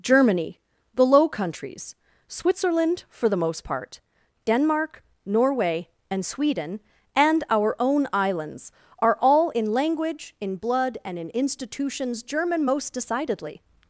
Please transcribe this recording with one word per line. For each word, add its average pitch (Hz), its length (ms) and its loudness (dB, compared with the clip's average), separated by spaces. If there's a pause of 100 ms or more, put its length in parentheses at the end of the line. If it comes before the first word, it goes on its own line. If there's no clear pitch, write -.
Germany, 190 580 4 (360)
the 254 100 6
Low 277 240 6
Countries, - 640 -8 (320)
Switzerland 339 800 0
for - 200 -2
the 202 80 2
most 165 260 -2
part, - 360 -8 (460)
Denmark, 302 580 0 (220)
Norway, 202 640 0 (200)
and 190 160 -4
Sweden, 214 540 -4 (360)
and 311 340 4
our 214 300 2
own 277 320 2
islands, 175 600 -4 (280)
are 226 200 4
all 294 320 4
in 214 240 -2
language, 320 680 -4
in 190 160 -4
blood, 247 480 -2
and 180 140 -8
in 165 120 -8
institutions, 262 920 -4
German 330 440 -2
most 269 300 -2
decidedly. 240 680 -6 (280)